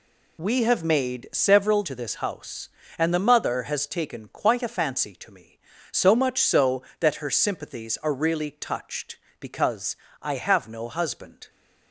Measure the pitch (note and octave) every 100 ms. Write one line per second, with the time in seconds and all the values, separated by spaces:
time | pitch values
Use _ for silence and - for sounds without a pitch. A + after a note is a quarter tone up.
0 | _ _ _ - F3+ B3+ A3+ G#3+ E3 D3+
1 | B2+ B2 - - - G3+ G3 G#3 F3+ A#2+
2 | A#2 - B2 G2 - - - _ - -
3 | E3+ F3 G#3 B3 D3+ B2+ A#2 D3 - F3
4 | D#3 A#2 G#2+ - G#3 A#3+ A3+ - D3+ C3
5 | G#2 F#2+ - F#2+ - _ _ - - -
6 | F#3 A#3 C4 B3+ - D#3+ C3 B2+ - _
7 | D#3 - D3 - - F#3 - B2 A2+ -
8 | D#3+ C3 D#3+ D#3+ D3+ _ - B2+ - -
9 | - - _ _ - - C#3 G#2+ - -
10 | _ _ D3+ C3+ F#3 F#3 A2 A2+ A#2 E3
11 | E3 - F2 - - _ _ _ _